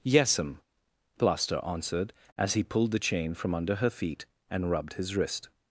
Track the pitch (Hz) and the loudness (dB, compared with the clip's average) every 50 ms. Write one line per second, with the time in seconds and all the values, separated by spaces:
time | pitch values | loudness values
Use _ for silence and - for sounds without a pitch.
0 | _ 127 131 147 135 - - - 80 71 67 - _ _ _ _ _ _ _ _ | _ 6 6 6 6 6 2 0 0 -4 -6 -12 _ _ _ _ _ _ _ _
1 | _ _ _ - 120 98 78 - - - 92 71 - 90 87 85 - - 85 85 | _ _ _ 2 4 4 4 2 -2 -2 -2 -2 -2 -4 -4 -4 -4 -2 -2 -2
2 | 98 117 - _ - - _ - 104 98 - 107 - - - 110 117 113 110 107 | -2 -4 -8 _ -20 -18 _ -2 -2 0 2 0 -2 0 2 2 2 2 0 -2
3 | - - - 87 80 80 85 - - 92 85 85 85 85 101 95 123 120 - - | 0 0 -2 0 -2 -2 -4 -2 -2 -2 0 0 0 -2 0 0 0 -2 0 -2
4 | 90 82 73 - - _ _ _ _ _ 92 92 90 85 87 78 76 76 - - | -6 -6 -4 -8 -12 _ _ _ _ _ -4 -2 0 0 0 0 -2 -6 -8 -6
5 | 92 92 98 98 80 - - - - - _ _ _ _ | -6 -2 0 -2 -2 -2 -4 -10 -12 -16 _ _ _ _